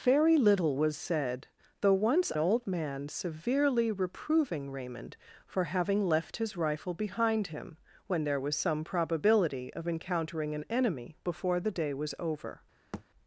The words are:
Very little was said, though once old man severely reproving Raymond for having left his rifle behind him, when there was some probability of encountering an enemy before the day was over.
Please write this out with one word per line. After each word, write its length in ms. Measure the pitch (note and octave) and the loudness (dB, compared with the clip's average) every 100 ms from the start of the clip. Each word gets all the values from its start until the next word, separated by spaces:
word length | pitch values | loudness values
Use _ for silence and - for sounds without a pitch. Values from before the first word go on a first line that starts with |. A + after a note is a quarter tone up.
Very 320 | B3 C#4+ D#4+ | 4 4 6
little 420 | D#4+ G#3+ G3 E3 C3+ | 6 6 4 2 2
was 200 | D#3 D3+ | 0 0
said, 480 | - D#3+ C3+ B2+ - _ _ _ | -2 0 0 -4 -10 _ _ _
though 120 | G3+ | 2
once 380 | F#3+ G#3+ D#4 F4+ D#3 | 4 4 2 2 0
old 280 | E3 A#3 G3+ | 2 2 0
man 440 | F3+ D3+ C#3 C#3+ | -2 -2 -4 -6
severely 800 | - F3 D#3 A#3 C#4 D4 A#3+ A#3 | -6 -6 -4 -2 2 2 2 0
reproving 800 | F#3+ F#3 - - D#4+ C#4 D#3 C#3 | 0 -4 -4 0 0 2 -4 -4
Raymond 460 | C3+ B2+ A#2 B2 - - - _ | -6 -6 -8 -10 -14 -20 -20 _
for 200 | F#3+ D#3+ | -4 0
having 420 | F3+ F3 G3+ F#3+ | 0 0 0 2
left 300 | D#3+ - - | 0 -2 -6
his 180 | A3 F3 | -6 -2
rifle 380 | D#3 D3+ - | -2 -2 -4
behind 540 | F3 G#3+ G3+ A3+ A3 G3+ | -4 -4 0 0 0 -2
him, 300 | D3+ - - _ - _ | -6 -10 -14 _ -20 _
when 160 | F3 | 0
there 160 | D3 C#3+ | 2 0
was 160 | C#3 C#3+ | -2 -2
some 300 | F3+ D3+ D#3+ | 0 -2 -2
probability 880 | F3+ D#3+ D#3+ G3+ A3 E3 C3 B2+ | -2 0 2 4 4 2 -2 -6
of 160 | - D#3+ | -6 -4
encountering 680 | E3 - F3 D#3+ D#3+ D3+ D3+ | -4 -2 -2 -2 -4 -4 -4
an 80 | - | -4
enemy 480 | A#3+ B3 C#3 B2 - - | 0 0 -2 -8 -6 -6
before 340 | - F#3 F3+ | -2 -2 0
the 120 | G3 | -2
day 220 | F3+ D3+ | -2 -2
was 220 | C#3 D3+ - | -2 -4 -4
over. 440 | E3+ D#3 F#2+ - _ _ _ - _ _ | -4 -4 -8 -12 _ _ _ -14 _ _